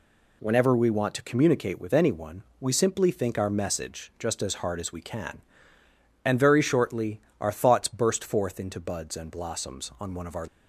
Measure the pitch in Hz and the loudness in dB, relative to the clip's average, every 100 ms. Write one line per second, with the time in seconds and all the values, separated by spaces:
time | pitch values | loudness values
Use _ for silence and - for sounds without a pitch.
0 | _ _ _ _ 107 120 127 123 117 107 | _ _ _ _ 2 4 6 4 4 2
1 | 104 - - 120 165 131 101 87 90 143 | -2 -4 -4 2 4 4 0 -8 0 2
2 | 170 82 78 87 - _ 131 131 190 190 | 2 0 -10 -14 -18 _ -2 2 2 4
3 | 185 - 120 113 104 104 98 - 64 - | 0 2 -2 0 0 0 -2 -4 -6 -10
4 | - _ 117 - 101 - 90 87 85 85 | -18 _ -6 -2 -4 -4 -4 -4 -8 -10
5 | - 113 73 - _ _ _ _ _ _ | -10 -8 -8 -10 _ _ _ _ _ _
6 | _ _ 131 123 143 147 147 127 120 113 | _ _ -2 4 6 6 4 0 0 -2
7 | 110 107 _ _ 104 - 131 117 - - | -6 -6 _ _ -4 2 6 6 2 0
8 | 113 - - 113 95 - 95 95 87 85 | 0 0 -2 -2 -2 -4 -8 -8 -8 -8
9 | 78 82 80 85 85 80 - 67 - - | -8 -10 -10 -8 -8 -8 -10 -10 -14 -10
10 | 101 90 87 87 82 _ | -10 -8 -8 -8 -10 _